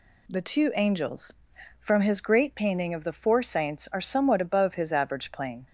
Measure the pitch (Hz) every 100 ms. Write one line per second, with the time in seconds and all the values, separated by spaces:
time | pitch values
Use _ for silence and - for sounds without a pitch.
0 | _ _ - 185 - 294 302 - 208 185
1 | 131 135 - - _ - - - - 208
2 | 202 202 - 226 285 - 208 180 175 165
3 | 160 - 220 233 240 170 151 151 - -
4 | - 269 277 202 175 196 190 - 160 151
5 | 139 139 - - 135 120 131